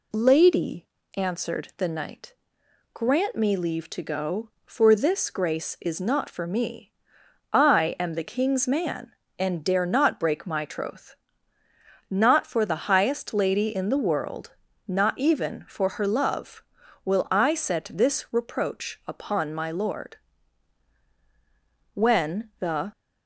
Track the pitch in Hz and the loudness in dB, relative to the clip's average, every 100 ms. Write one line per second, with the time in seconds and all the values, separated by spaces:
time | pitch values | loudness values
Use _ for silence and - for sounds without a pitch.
0 | _ 214 240 285 349 180 - 175 _ _ | _ 0 6 8 8 6 -2 -8 _ _
1 | _ - 185 175 - 170 - - 175 160 | _ -4 -4 -4 -4 -6 -8 -4 -4 -4
2 | - - - _ _ _ _ _ _ - | -8 -12 -20 _ _ _ _ _ _ -4
3 | 233 294 403 - 214 196 170 165 - - | 0 2 0 0 0 0 0 -4 -6 -10
4 | 160 143 151 190 233 _ _ - 220 214 | -6 -4 -4 -4 -8 _ _ 4 6 8
5 | 285 392 - - 175 160 - - 170 165 | 4 0 -4 -2 0 -2 -6 -6 -6 -2
6 | 190 285 - - 170 208 233 - - _ | -2 -2 -2 -8 -4 -2 -2 -6 -18 _
7 | _ _ _ _ _ 240 294 190 160 - | _ _ _ _ _ 2 4 4 2 -2
8 | 175 165 156 - 262 269 247 285 359 - | -4 -4 -6 -2 0 0 0 -2 -2 -6
9 | - _ _ - 185 170 156 185 175 240 | -12 _ _ -4 -2 -2 0 0 2 2
10 | 294 - 165 151 - 156 156 - - - | 2 2 -2 -2 -4 -6 -6 -6 -8 -8
11 | - - _ _ _ _ _ _ _ - | -20 -20 _ _ _ _ _ _ _ -20
12 | _ 190 226 302 - 233 208 160 - 190 | _ 2 4 4 2 -4 -2 -4 2 2
13 | 208 285 - 208 190 190 214 190 190 285 | 2 -2 -4 0 2 2 0 -2 -2 0
14 | 214 147 - - - _ _ _ - 185 | 0 0 -2 -8 -12 _ _ _ -6 0
15 | 208 - 285 277 156 160 165 - 190 - | 0 0 0 0 -2 -6 -14 -2 -2 0
16 | 202 233 220 - - - _ _ - - | -2 0 -2 -4 -8 -20 _ _ -20 -12
17 | - 190 - 196 254 320 - 170 - 165 | -2 -2 2 2 2 0 -2 -4 -4 0
18 | 262 - - 233 233 - 165 - - - | 0 0 -4 -4 -4 -4 -4 -6 -12 -12
19 | - - - 202 151 156 160 170 208 - | -14 -14 -4 -4 -2 -6 -6 -4 -4 -4
20 | - - _ _ _ _ _ _ _ _ | -10 -16 _ _ _ _ _ _ _ _
21 | _ _ _ _ _ _ _ _ _ - | _ _ _ _ _ _ _ _ _ 0
22 | 226 214 156 185 226 _ 175 156 190 _ | 2 4 0 -4 -8 _ -4 -2 -4 _
23 | _ _ | _ _